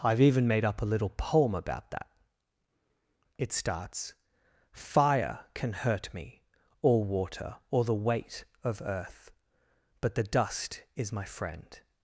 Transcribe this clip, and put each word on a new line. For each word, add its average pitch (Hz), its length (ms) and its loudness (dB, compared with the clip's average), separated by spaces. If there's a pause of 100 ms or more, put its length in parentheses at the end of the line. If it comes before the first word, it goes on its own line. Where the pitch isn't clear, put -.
"I've 113 180 4
even 131 260 8
made 110 180 2
up 104 160 0
a 104 100 0
little 107 200 0
poem 143 420 2
about 76 380 -6
that. - 180 -10 (1300)
It 131 140 -2
starts, - 640 -6 (560)
'Fire 139 840 2
can 120 200 -4
hurt 107 380 -2
me, - 300 -12 (400)
or 120 220 4
water, 98 540 -4 (120)
or 123 160 2
the 110 160 0
weight 117 440 -4 (180)
of 113 180 -4
Earth. - 500 -8 (680)
But 113 140 -2
the 113 80 0
dust - 580 -2 (140)
is 110 160 -4
my 101 140 -6
friend.' - 560 -10 (220)